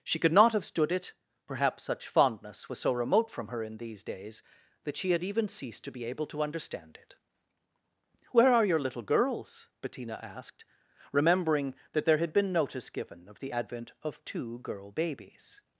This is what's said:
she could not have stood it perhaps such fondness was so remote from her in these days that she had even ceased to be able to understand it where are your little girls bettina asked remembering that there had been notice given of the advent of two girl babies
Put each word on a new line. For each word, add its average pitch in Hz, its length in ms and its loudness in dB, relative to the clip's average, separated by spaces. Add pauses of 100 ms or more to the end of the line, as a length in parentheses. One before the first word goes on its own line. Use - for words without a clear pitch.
she - 160 -4
could 160 140 4
not 220 200 8
have 202 120 0
stood 156 260 0
it 180 220 -4 (320)
perhaps 135 380 0
such - 240 -4
fondness 113 640 2
was 123 100 -4
so 135 120 2
remote 135 380 2
from 113 180 -8
her 120 140 -4
in 110 140 -8
these 110 260 -8
days 104 400 -6 (420)
that 143 120 -4
she 185 140 -2
had 170 120 2
even 202 240 -2
ceased - 380 -2
to 131 60 -8
be 117 140 -8
able 127 240 -4
to 147 140 -4
understand 127 560 -6
it - 180 -20 (1120)
where 247 200 8
are 233 140 6
your 170 160 2
little 127 220 -4
girls 175 640 -2 (140)
bettina 117 400 -8
asked 107 420 -14 (480)
remembering 151 600 4 (180)
that 151 140 0
there 156 120 6
had 160 140 0
been 202 180 2
notice 147 380 0
given 92 400 -8
of 104 120 -18
the 135 120 -6
advent 120 420 -6 (120)
of 147 200 -8
two 123 360 -6
girl 101 320 -8
babies 143 720 -6 (180)